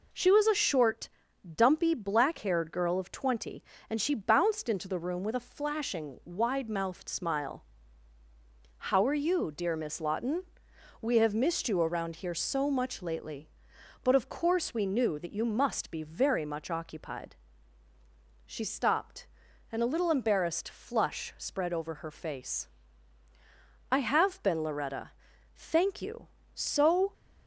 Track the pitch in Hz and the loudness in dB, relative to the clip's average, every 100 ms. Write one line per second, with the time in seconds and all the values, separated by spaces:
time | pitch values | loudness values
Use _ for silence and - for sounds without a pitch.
0 | _ - 359 415 415 403 - 269 233 - | _ 0 6 6 6 2 2 4 4 2
1 | - _ _ _ 170 156 233 311 330 285 | -14 _ _ _ -16 4 4 6 2 0
2 | 196 214 277 - 208 170 165 180 175 185 | 2 2 2 0 0 0 0 -2 0 0
3 | 180 - 262 247 156 - - - - 220 | -4 -4 -2 -2 -4 -10 -14 -20 -6 -4
4 | - 262 - 226 403 415 - 196 175 180 | -2 -2 4 4 4 0 -2 -2 -2 -4
5 | 175 180 202 233 - - 294 302 - 170 | -2 -4 -2 -4 -8 -6 -4 -2 -4 -6
6 | 151 127 - 175 233 277 226 208 190 180 | -8 -12 -12 -2 0 0 -2 -2 -2 -6
7 | - - 170 151 143 - - - - - | -10 -6 -2 -2 -2 -8 -16 -20 -20 -20
8 | - - - - - - - - - 196 | -20 -20 -20 -20 -20 -20 -20 -12 0 2
9 | 233 294 294 370 180 147 175 160 151 - | 4 0 0 0 -2 -2 -2 -2 -4 -4
10 | 156 156 247 339 - - - - - - | -2 -2 -2 -4 -6 -20 -20 -20 -20 -10
11 | 220 240 220 208 277 - - 185 165 170 | 0 4 4 2 0 0 0 2 2 0
12 | 165 165 180 170 - 269 285 262 254 - | -4 -6 -6 -4 -2 0 0 0 -2 -4
13 | 170 165 147 143 - - - - - - | -4 -4 -6 -10 -12 -20 -20 -20 -20 -4
14 | 247 262 - - 339 359 - 226 196 202 | 2 2 2 -2 2 2 0 -2 0 2
15 | 233 151 165 202 233 214 262 - - 160 | 0 -2 -6 -4 -2 2 0 -2 -8 -8
16 | 156 165 285 208 151 147 - 165 165 151 | -8 0 2 2 -2 -6 -4 -6 -6 -12
17 | - 123 - - - - - - - _ | -8 -10 -10 -18 -20 -20 -20 -20 -20 _
18 | - - _ _ - - 220 - 226 170 | -20 -20 _ _ -14 -8 -6 0 2 2
19 | - - - - - - - 226 233 320 | -2 -18 -20 -20 -20 -20 -8 -2 0 2
20 | 349 285 226 196 175 - - - - 233 | 2 2 2 2 2 -4 -10 -16 -4 0
21 | 156 - - - - - 180 170 160 156 | 0 -2 -10 -12 -8 -4 -2 -2 -4 -8
22 | 156 - 165 135 - - - - - - | -10 -6 -6 -6 -8 -10 -10 -18 -20 -20
23 | - - - - - - - - _ 277 | -20 -20 -20 -20 -20 -20 -20 -20 _ -2
24 | 220 294 359 - 202 165 156 147 139 135 | 2 2 2 2 0 0 -2 -2 -4 -6
25 | - _ - - - - - 320 392 - | -10 _ -20 -20 -20 -20 0 2 2 -2
26 | 156 - - _ _ - - - 302 359 | -8 -8 -14 _ _ -10 -2 4 4 4
27 | 392 - _ - | 0 -4 _ -20